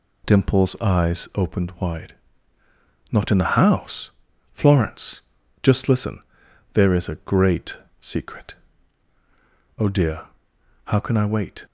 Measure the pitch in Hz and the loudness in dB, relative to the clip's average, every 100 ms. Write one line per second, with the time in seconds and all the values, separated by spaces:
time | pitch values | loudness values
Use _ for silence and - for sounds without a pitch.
0 | _ _ - 101 - 98 95 - 107 90 | _ _ 0 2 2 2 0 0 0 2
1 | 85 85 - - 90 - 87 87 90 82 | 2 -2 -6 -4 -4 -4 -8 -6 -6 -6
2 | - - _ _ _ _ _ _ _ _ | -12 -20 _ _ _ _ _ _ _ _
3 | _ 110 - 98 82 - 202 - - - | _ -4 0 0 2 2 2 2 -4 -12
4 | - _ _ _ _ - 147 143 110 - | -12 _ _ _ _ 0 4 4 0 -6
5 | - - _ _ _ _ - 127 - 127 | -12 -12 _ _ _ _ 2 2 2 0
6 | - - _ _ _ _ _ - 98 90 | -2 -10 _ _ _ _ _ 2 4 2
7 | - 78 - 98 95 82 - - _ _ | -2 -10 -2 2 2 0 -4 -16 _ _
8 | - 82 - - - - _ _ _ _ | -6 -6 -6 -18 -20 -20 _ _ _ _
9 | _ _ _ _ _ _ _ - 104 98 | _ _ _ _ _ _ _ -4 -2 0
10 | 80 76 - _ _ _ _ _ - 104 | -2 -4 -14 _ _ _ _ _ -4 -4
11 | - 113 104 107 98 - - | 0 -2 0 -2 -6 -12 -18